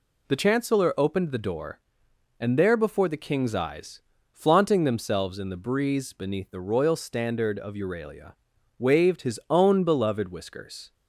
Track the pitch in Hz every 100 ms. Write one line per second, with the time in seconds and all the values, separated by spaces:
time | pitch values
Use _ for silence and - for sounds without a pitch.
0 | _ _ _ 135 202 233 - 220 170 -
1 | 147 190 170 127 104 80 76 - _ _
2 | _ _ _ _ 117 127 196 233 214 -
3 | 185 147 - 143 123 104 80 76 - -
4 | _ _ _ _ 156 175 202 202 147 117
5 | - 101 95 98 95 90 107 135 139 139
6 | 131 - 95 98 92 92 92 117 151 160
7 | - 120 117 117 110 101 104 101 95 87
8 | 76 73 78 _ _ _ _ _ 123 151
9 | 180 170 131 107 _ 165 196 196 170 151
10 | 107 104 92 85 - - - - - _